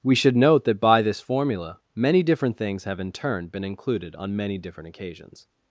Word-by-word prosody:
We 130 0 +4
should 130 +1 +4
note 140 +2 +6
that 110 -4 0
by 115 0 +6
this 105 -1 -3
formula 120 -11 -3 0.2
many 150 +11 +3
different 140 -8 0
things 100 -3 -6
have 95 -1 -7
in 95 0 -7
turn 95 -8 -5
been 100 +3 -9
included 100 - -6
on 95 +2 -7
many 100 -1 -4
different 85 -3 -14
occasions. 85 -1 -16
105 Hz, 200 wpm, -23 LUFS, 95-130 Hz, 0.2 s, note